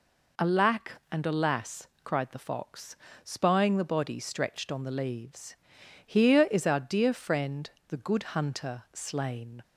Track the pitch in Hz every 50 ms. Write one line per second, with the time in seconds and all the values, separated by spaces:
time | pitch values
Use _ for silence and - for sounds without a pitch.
0 | _ _ _ _ _ _ _ - 170 175 180 190 196 220 233 220 _ - - -
1 | _ _ - 160 151 160 156 156 160 156 139 117 107 - - - - _ _ _
2 | _ - - 139 131 - - 127 - - 123 120 - _ - - - - - _
3 | - - - - _ - - - - 180 185 196 202 208 196 190 180 - 165 156
4 | 147 139 120 117 - - - - 147 - _ - - - 147 131 131 131 131 135
5 | 135 131 123 117 113 127 - - - - - _ _ _ - - - - - -
6 | _ _ - 208 226 247 269 294 302 302 220 180 - 170 147 143 131 - 190 202
7 | 226 254 240 - - - 165 143 143 139 139 143 147 - _ _ _ _ 165 131
8 | - - 214 220 - - - 160 147 143 131 - - 135 123 120 - _ _ -
9 | - - - 143 139 131 123 117 117 117 120 120 - _ _